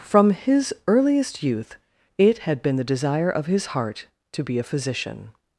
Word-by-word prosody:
From 205 0 +6
his 270 +8 +1
earliest 270 - +2
youth 115 -5 -3 0.4
it 215 +4 +5
had 150 -6 -4
been 145 -3 +1
the 130 - -1
desire 145 +6 -1
of 155 -4 -2
his 195 +3 0
heart 115 -5 -6 0.3
to 155 - -4
be 125 -3 -4
a 120 - -1
physician. 125 -4 -6
155 Hz, 170 wpm, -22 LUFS, 130-205 Hz, 0.4 s, From